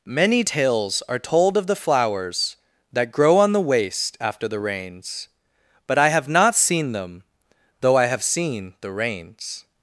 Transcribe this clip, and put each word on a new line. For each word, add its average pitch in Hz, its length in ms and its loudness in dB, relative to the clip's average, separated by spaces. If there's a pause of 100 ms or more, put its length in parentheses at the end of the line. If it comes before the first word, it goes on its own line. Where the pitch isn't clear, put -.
Many 202 380 0
tales 120 680 0
are 123 100 -4
told 180 380 2
of 190 100 -2
the 202 80 0
flowers 107 800 -2 (360)
that 120 200 -2
grow 151 260 6
on 202 140 6
the 208 100 2
waste 120 580 -2
after 110 280 -6
the 107 120 -4
rains, 95 720 -8 (580)
but 131 120 2
I 147 100 6
have 156 200 0
not 185 260 4
seen 156 380 0
them 92 320 -10 (560)
though 131 160 4
I 127 100 4
have 120 160 -4
seen 117 580 -4
the 101 100 -10
rains. 95 760 -8 (180)